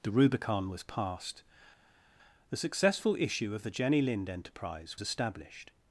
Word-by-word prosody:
The 105 Hz, -, -2 dB
Rubicon 115 Hz, -6 st, +4 dB
was 90 Hz, -2 st, -8 dB
passed. 90 Hz, -2 st, -5 dB, 1.1 s
The -, -, -3 dB
successful 195 Hz, +2 st, +3 dB
issue 115 Hz, -9 st, 0 dB
of 110 Hz, -1 st, -6 dB
the -, -, -5 dB
Jenny 145 Hz, +3 st, +4 dB
Lind 110 Hz, -8 st, 0 dB
enterprise 85 Hz, -2 st, -9 dB
established. -, -, -4 dB
110 Hz, 130 wpm, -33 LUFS, 95-135 Hz, 1.1 s, Rubicon